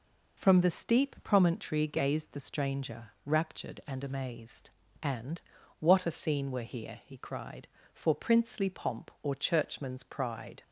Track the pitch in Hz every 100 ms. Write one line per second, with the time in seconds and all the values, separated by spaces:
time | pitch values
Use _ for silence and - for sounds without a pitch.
0 | _ _ _ _ 196 185 175 - - 240
1 | 277 - - 202 175 170 - 151 151 160
2 | 139 151 - 147 - - 139 135 131 120
3 | 113 _ - 151 165 - 131 - - 131
4 | 135 135 131 120 113 - - _ _ _
5 | 147 123 123 170 _ - - _ 156 185
6 | 175 - - 143 139 127 113 120 113 113
7 | _ 131 - 127 120 123 - _ _ -
8 | 170 - - 233 226 - 196 - 135 117
9 | - _ 143 135 - 165 - - 135 127
10 | - - 127 113 110 - _